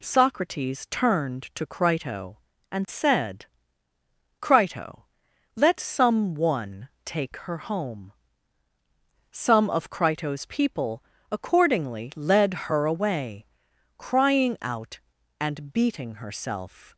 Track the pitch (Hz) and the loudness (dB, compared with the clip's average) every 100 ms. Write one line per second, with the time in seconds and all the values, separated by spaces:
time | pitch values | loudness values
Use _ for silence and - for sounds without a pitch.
0 | - 262 262 - - - 131 135 - - | 2 4 4 2 -8 -4 -4 -6 -8 0
1 | 247 180 135 127 - - 156 - 175 165 | 2 2 0 -6 -10 -10 -10 0 2 2
2 | 139 101 95 - _ _ _ 196 190 - | -4 -8 -8 -14 _ _ _ -6 -6 0
3 | 294 208 110 98 - _ _ _ _ _ | 2 2 0 -8 -18 _ _ _ _ _
4 | _ _ _ _ - 262 190 110 - - | _ _ _ _ 4 4 4 -6 -12 -16
5 | _ _ _ _ _ - 294 - - - | _ _ _ _ _ 2 2 2 -6 2
6 | 247 220 202 151 165 135 101 95 123 _ | 4 4 0 2 2 2 -4 -12 -16 _
7 | - 160 135 - - 165 - 202 135 107 | -8 -6 -6 -8 -8 -8 -4 -4 -4 -8
8 | 95 _ _ _ _ _ _ _ _ _ | -14 _ _ _ _ _ _ _ _ _
9 | _ _ _ - - 220 214 160 - - | _ _ _ -4 4 4 4 -2 -4 0
10 | 160 156 151 139 - - 285 - 123 113 | 0 0 -4 -6 -6 -2 0 0 -4 -4
11 | _ _ _ 214 - 349 349 214 135 113 | _ _ _ -8 2 4 4 2 -2 -6
12 | 120 151 151 202 202 175 - 151 151 165 | -8 -6 4 4 4 0 -2 0 2 0
13 | 208 170 127 101 - _ _ _ _ - | 0 -2 -4 -10 -18 _ _ _ _ -20
14 | - 262 277 277 254 - 123 117 110 - | 0 2 4 4 2 0 -6 -6 -10 -18
15 | _ _ _ _ 151 147 143 226 240 - | _ _ _ _ -4 -4 -4 0 0 0
16 | 120 104 110 - - 101 92 - - | -10 -10 -10 -8 -6 -6 -8 -16 -20